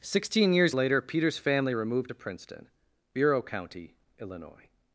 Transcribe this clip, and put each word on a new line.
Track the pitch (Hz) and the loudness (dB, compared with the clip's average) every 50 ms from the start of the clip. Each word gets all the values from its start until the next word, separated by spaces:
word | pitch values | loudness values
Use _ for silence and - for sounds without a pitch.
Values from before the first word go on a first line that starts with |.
| - | -10
Sixteen | - - 202 196 - - 220 208 185 180 | 0 -2 -2 -2 2 2 4 4 6 6
years | 180 180 160 | 6 4 4
later | 131 131 131 131 139 135 | 4 0 2 2 2 0
Peter's | - - - 165 160 160 - - | 0 -2 -2 0 0 0 -2 0
family | - 147 139 139 135 131 123 | 0 0 2 2 0 0 -2
removed | 113 110 110 120 127 123 127 | -2 -2 -2 -2 -2 -2 -4
to | - | -12
Princeton, | - - 110 92 82 - - - - - _ _ _ _ _ _ _ _ _ _ | -10 -10 -10 -10 -10 -14 -16 -18 -18 -18 _ _ _ _ _ _ _ _ _ _
Bureau | 127 139 147 143 127 | 0 2 2 2 2
County, | - - - 98 90 85 - 92 85 78 _ _ _ _ _ _ | -2 -4 -8 -8 -8 -10 -12 -16 -16 -16 _ _ _ _ _ _
Illinois. | 110 95 92 85 80 73 - - - _ _ _ _ _ | -12 -12 -10 -12 -14 -16 -18 -20 -20 _ _ _ _ _